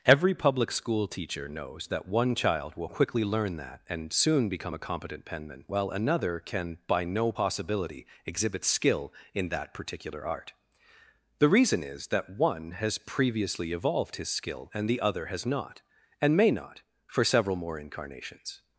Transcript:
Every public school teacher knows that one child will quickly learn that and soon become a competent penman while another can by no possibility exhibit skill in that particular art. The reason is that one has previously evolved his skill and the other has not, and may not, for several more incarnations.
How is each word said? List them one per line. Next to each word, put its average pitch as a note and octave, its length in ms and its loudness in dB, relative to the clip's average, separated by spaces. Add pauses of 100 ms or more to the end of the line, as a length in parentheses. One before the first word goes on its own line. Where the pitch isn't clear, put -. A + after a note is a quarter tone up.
Every D#3 300 8
public C3+ 380 2
school G#2+ 360 0
teacher D2+ 400 -8
knows D2 400 -8
that E2+ 200 -4
one A#2 260 2
child D#2+ 420 0
will E2 140 -6
quickly A#2 380 2
learn G2+ 320 0
that C2 320 -12
and E2 240 -6
soon D3+ 340 2
become F2+ 260 -4
a D#2 80 -6
competent D#2 460 -8
penman D2+ 400 -10
while G2+ 240 -2
another G#2 500 0
can E2+ 380 -6 (100)
by F2+ 160 2
no G#2+ 300 0
possibility F#2+ 760 -2 (200)
exhibit F#2 400 -2
skill D#2+ 480 0 (200)
in F#2 180 -2
that D2 220 -4
particular D2+ 540 -8
art. - 260 -6 (880)
The D3 80 8
reason F3 340 6
is C#2+ 280 -8
that G2+ 200 0
one F#2+ 440 0
has G#2 260 -2
previously G#2+ 720 0
evolved A#2 460 -2
his E2+ 120 -6
skill C2+ 460 -6
and G#2+ 140 -2
the B2 100 2
other F2+ 280 0
has F#2 200 -4
not, A#2+ 340 -4 (400)
and D3 140 4
may G3+ 160 6
not, F2 300 -6 (260)
for - 160 2
several G2+ 320 4
more E2 240 -4
incarnations. - 840 -12 (160)